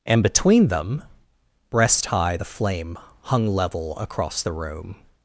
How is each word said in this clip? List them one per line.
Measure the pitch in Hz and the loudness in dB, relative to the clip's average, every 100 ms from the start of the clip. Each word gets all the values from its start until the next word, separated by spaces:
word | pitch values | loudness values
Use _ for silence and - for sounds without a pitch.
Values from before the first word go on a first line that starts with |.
And | - 113 | 2 2
between | 104 - 185 233 160 | 4 2 4 6 4
them, | 82 85 147 - - _ _ _ _ _ | 0 -4 -8 -10 -20 _ _ _ _ _
breast | 113 113 - - | 2 4 2 0
high, | 101 85 | 0 0
the | 87 | -2
flame | - - 104 90 82 85 - _ | -8 -2 -2 -2 -8 -12 -16 _
hung | - 127 107 | -2 0 2
level | 95 90 85 80 76 | 0 0 -4 -6 -8
across | 107 - 80 - | -6 -4 -4 -4
the | - | -6
room. | 80 78 78 87 98 _ _ | -6 -8 -8 -12 -14 _ _